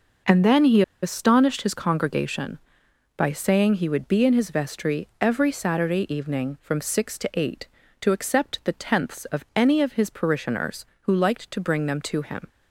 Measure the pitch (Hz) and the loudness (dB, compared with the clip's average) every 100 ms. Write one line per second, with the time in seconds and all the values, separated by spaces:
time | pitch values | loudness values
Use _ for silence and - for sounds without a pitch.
0 | _ _ - 185 196 277 294 220 185 _ | _ _ 4 4 6 6 6 4 2 _
1 | 180 - 226 240 269 - 208 - 175 160 | -8 0 4 6 4 0 -6 -4 -2 -2
2 | 151 143 143 - 139 160 _ _ _ _ | -2 -2 -4 -6 -8 -12 _ _ _ _
3 | _ - 151 147 - 196 208 196 170 143 | _ -4 -4 -2 0 2 2 2 0 -2
4 | 135 202 254 240 214 156 143 - 156 151 | 0 2 4 2 0 -4 -4 -4 -4 -4
5 | 185 _ 214 240 285 - 190 165 170 180 | -6 _ -2 2 0 0 -2 0 0 -2
6 | - 147 143 139 131 143 _ 151 - - | -2 -4 -4 -4 -4 -8 _ -4 -2 -4
7 | 220 - - - 147 - - _ _ _ | -4 -8 -6 -2 -4 -6 -18 _ _ _
8 | - 190 - 262 - - - - - 214 | -2 0 0 -2 -2 -6 -6 -6 0 0
9 | - - - 147 - 214 247 302 277 - | 0 -10 -8 -8 -4 0 2 2 0 -2
10 | 208 - 165 151 - 117 78 - - _ | -4 -2 -2 -2 -2 -4 -4 -8 -20 _
11 | - 190 180 240 - - 175 151 147 143 | -2 2 2 0 -8 -8 -4 -2 -2 -4
12 | - 156 147 - - _ _ | -4 -6 -6 -12 -12 _ _